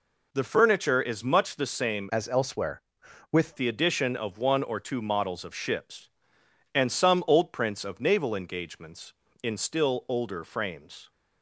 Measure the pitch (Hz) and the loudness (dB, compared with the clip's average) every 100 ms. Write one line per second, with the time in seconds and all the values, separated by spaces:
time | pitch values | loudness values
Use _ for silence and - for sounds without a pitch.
0 | _ _ _ 135 127 214 226 196 - 127 | _ _ _ -4 0 4 6 4 2 2
1 | 123 107 117 175 208 - 135 - 123 104 | 0 -4 2 2 2 -6 -6 -2 -2 -2
2 | 98 113 110 127 135 - 82 71 _ _ | -2 -4 0 0 0 -4 -6 -6 _ _
3 | - - - 160 151 - 123 110 170 - | -20 -20 0 2 2 -2 -2 0 0 2
4 | 131 123 107 92 127 135 135 107 - 131 | -2 -2 -6 -2 2 2 0 -6 -4 -4
5 | 107 104 98 87 90 - - 92 _ - | 0 0 0 -4 -10 -8 -4 -4 _ -20
6 | - _ _ _ _ _ _ 143 127 - | -20 _ _ _ _ _ _ 0 0 4
7 | 185 180 165 156 175 - 113 101 98 92 | 4 4 6 4 4 -2 -2 -2 -10 -4
8 | 139 202 135 101 90 90 82 - 80 - | 0 0 0 -4 -4 -8 -8 -12 -18 -18
9 | - _ _ _ 120 104 - 160 139 127 | -20 _ _ _ -6 -4 -4 0 0 0
10 | - 120 113 90 80 117 104 76 - - | -2 -4 -2 -8 -8 -4 -4 -6 -16 -20
11 | - _ _ _ | -20 _ _ _